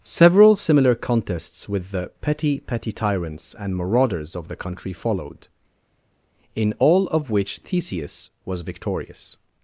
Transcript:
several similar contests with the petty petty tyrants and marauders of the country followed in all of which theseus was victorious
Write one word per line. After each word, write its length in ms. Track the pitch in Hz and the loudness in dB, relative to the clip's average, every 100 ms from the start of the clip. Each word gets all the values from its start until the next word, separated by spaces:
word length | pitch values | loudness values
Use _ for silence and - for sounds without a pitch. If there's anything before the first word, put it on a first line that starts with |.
several 520 | - - 170 185 214 | -4 6 6 10 8
similar 400 | 208 - 147 131 | 6 4 4 4
contests 720 | 117 - 120 - 85 - - - | 2 0 -2 0 -6 -6 -8 -6
with 220 | 101 90 | -6 -4
the 180 | 95 90 _ | -6 -6 _
petty 380 | 151 151 151 143 | -4 -2 -2 -2
petty 320 | - 120 117 | -4 -4 -4
tyrants 600 | - 107 98 82 78 - - | -2 -2 0 -4 -8 -12 -8
and 160 | 101 | -4
marauders 600 | 92 90 117 131 87 78 | -2 0 2 2 0 -6
of 120 | 90 82 | -8 -8
the 80 | |
country 380 | 85 95 90 98 | -8 -8 -8 -8
followed 540 | 87 117 98 73 - - _ _ _ _ _ _ _ _ _ _ | -6 -4 -4 -6 -14 -20 _ _ _ _ _ _ _ _ _ _
in 200 | - 107 - | -2 -2 2
all 300 | 139 185 196 | 4 4 2
of 240 | 156 135 | -2 0
which 280 | 104 95 - | -2 -2 -8
theseus 720 | - 180 - 90 71 - - _ - | -4 -4 -4 -6 -6 -10 -12 _ -8
was 160 | 90 | -6
victorious 760 | 85 - 107 90 73 - - - _ _ | -6 -8 -4 -4 -6 -10 -10 -12 _ _